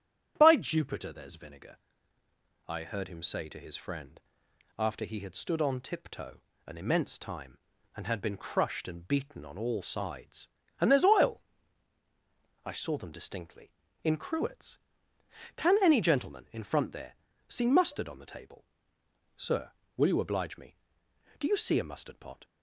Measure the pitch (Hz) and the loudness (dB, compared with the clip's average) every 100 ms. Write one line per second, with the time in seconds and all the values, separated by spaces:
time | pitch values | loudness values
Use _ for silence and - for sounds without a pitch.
0 | _ _ _ - 311 302 139 156 151 101 | _ _ _ 8 8 8 4 0 0 -4
1 | 82 73 67 82 78 71 50 - _ _ | -6 -10 -14 -14 -14 -16 -18 -20 _ _
2 | _ _ _ _ _ _ - 82 80 98 | _ _ _ _ _ _ -8 -6 -4 -6
3 | 95 85 82 95 78 78 76 - - 82 | -4 -6 -4 -4 -6 -10 -10 -10 -6 -8
4 | 69 80 _ _ _ _ _ - 110 - | -8 -18 _ _ _ _ _ -2 -2 -2
5 | 98 107 92 - - 160 143 127 - 170 | -6 -4 -6 -8 -2 0 0 0 -6 -10
6 | - - 65 - _ _ - 80 98 170 | -8 -10 -10 -12 _ _ -12 -6 0 0
7 | 139 - - 85 67 65 _ _ _ - | 0 -6 -8 -8 -10 -20 _ _ _ -10
8 | 95 110 104 101 - - 151 - - 85 | -4 -2 -2 -4 -2 0 0 -2 -8 -10
9 | 87 143 135 - 73 82 117 110 - 104 | 0 0 0 -12 -10 -4 -2 -2 -4 -4
10 | 95 67 - - - _ _ _ 196 269 | -4 -6 -12 -16 -16 _ _ _ 4 6
11 | 359 415 92 - _ _ _ _ _ _ | 8 6 4 0 _ _ _ _ _ _
12 | _ _ _ _ _ _ 98 - - 147 | _ _ _ _ _ _ -10 -6 -4 -4
13 | 90 73 - 95 85 - - _ _ _ | -6 -10 -8 -8 -10 -16 -20 _ _ _
14 | 160 156 - 320 - - - - _ _ | -2 -2 -2 -4 -4 -6 -12 -12 _ _
15 | _ _ _ - - - 330 403 370 277 | _ _ _ -20 -18 -2 2 6 6 6
16 | 170 135 - 65 - 113 104 151 104 76 | 6 2 0 -14 -10 -10 0 0 0 -6
17 | 65 - _ _ _ - 240 294 349 - | -12 -16 _ _ _ -2 4 4 4 -2
18 | 131 71 - - - - _ _ _ _ | -6 -8 -12 -14 -14 -20 _ _ _ _
19 | _ _ _ - - 117 - _ _ - | _ _ _ -12 -2 -2 -2 _ _ 2
20 | 160 156 90 98 87 - 65 _ _ _ | 4 4 2 -2 -2 -8 -16 _ _ _
21 | _ _ _ _ 294 403 - 139 80 76 | _ _ _ _ 0 0 2 0 0 -8
22 | - - 65 - - _ | -10 -12 -14 -14 -20 _